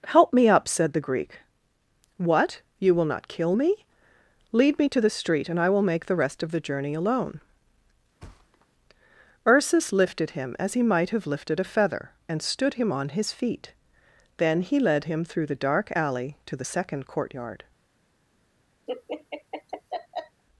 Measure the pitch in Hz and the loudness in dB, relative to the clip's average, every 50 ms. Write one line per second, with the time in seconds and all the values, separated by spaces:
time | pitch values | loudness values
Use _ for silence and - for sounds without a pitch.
0 | - - - 320 339 - - 247 247 220 196 165 - - - - 165 156 - 160 | -12 4 6 6 6 6 4 4 6 6 6 6 4 0 -2 -2 -2 0 0 -4
1 | 139 - 131 110 73 - - - _ _ _ _ _ _ _ _ _ _ _ _ | -4 -2 -4 -4 -4 -8 -12 -20 _ _ _ _ _ _ _ _ _ _ _ _
2 | _ _ _ - 180 170 165 160 277 349 - - _ _ _ _ 190 185 175 170 | _ _ _ -4 0 2 4 4 2 0 -4 -14 _ _ _ _ 2 4 4 4
3 | 165 151 123 - - - - - 165 170 185 226 277 339 415 - _ _ _ _ | 2 0 -2 -4 -8 -12 -6 -2 0 0 2 2 2 2 0 -2 _ _ _ _
4 | _ _ _ _ _ _ _ _ _ _ - 226 269 294 285 - 294 277 - 254 | _ _ _ _ _ _ _ _ _ _ 2 4 4 4 4 2 0 0 2 2
5 | 214 214 - - - - 165 143 - - 170 175 170 185 196 202 202 185 165 165 | 2 2 0 -2 -2 0 0 0 0 -2 -2 0 2 2 2 2 2 2 0 -2
6 | - - 190 170 139 139 - - 170 160 170 165 - - 139 139 139 143 147 160 | -2 -2 0 0 0 0 -2 -6 -6 -4 -4 -6 -4 -4 -6 -4 -4 -4 -4 -2
7 | 175 208 254 254 180 - - - _ _ _ _ _ _ _ _ _ _ _ _ | -2 -2 -2 -2 -4 -6 -8 -14 _ _ _ _ _ _ _ _ _ _ _ _
8 | _ _ _ _ - - - _ _ _ _ _ _ _ _ _ _ _ _ _ | _ _ _ _ -20 -20 -20 _ _ _ _ _ _ _ _ _ _ _ _ _
9 | _ _ _ _ _ _ _ _ _ 226 240 294 277 - - 330 - - 202 190 | _ _ _ _ _ _ _ _ _ 6 6 6 4 4 2 2 2 2 2 2
10 | 185 180 - - 160 - - 151 131 131 - - 185 196 - 247 240 226 190 165 | 2 2 2 -4 -4 -4 -2 -8 -8 -8 -4 -4 -4 -2 0 2 2 4 4 2
11 | 170 - 226 220 - 151 143 139 - - 156 156 185 - - 220 208 180 139 - | 2 0 -2 -4 -2 -4 -6 -6 -2 -4 -2 -2 -2 -2 0 0 2 2 0 -6
12 | - - _ _ _ - 165 156 - - - - 262 277 - 233 247 208 139 139 | -10 -14 _ _ _ -8 -6 -6 -4 -6 -4 -2 -2 -2 0 0 -2 -2 -2 -2
13 | 139 143 147 202 214 - - - 247 240 - - - - _ _ _ _ _ _ | -4 -4 -4 -4 -4 -4 -4 -4 -4 -4 -4 -6 -10 -20 _ _ _ _ _ _
14 | _ _ _ _ _ _ _ - 170 160 160 170 185 - 285 285 254 185 151 147 | _ _ _ _ _ _ _ 0 0 2 2 0 0 0 0 2 2 2 2 2
15 | 143 160 160 156 170 - - 175 156 147 143 - - 135 143 180 214 - - 165 | 0 -2 -4 -4 -4 -4 -4 -4 -2 -2 -4 -2 0 0 0 0 -2 -2 -4 -2
16 | 160 143 131 123 123 143 147 _ _ - 160 127 127 - - 143 139 - - 139 | -2 -2 -2 -4 -6 -8 -12 _ _ -12 -10 -8 -8 -6 -4 -6 -4 -4 -8 -8
17 | 131 - - 156 139 - - 131 120 117 101 - - _ _ _ _ _ _ _ | -8 -6 -6 -6 -6 -6 -8 -10 -10 -10 -12 -14 -18 _ _ _ _ _ _ _
18 | _ _ _ _ _ _ _ _ _ _ _ _ _ _ _ _ _ - 254 240 | _ _ _ _ _ _ _ _ _ _ _ _ _ _ _ _ _ -12 -12 -12
19 | _ - 285 311 - _ - 302 _ _ - - _ _ - - _ _ - - | _ -12 -14 -14 -12 _ -16 -16 _ _ -16 -16 _ _ -16 -16 _ _ -12 -12
20 | - _ - 719 622 - _ _ _ _ _ | -12 _ -12 -12 -12 -12 _ _ _ _ _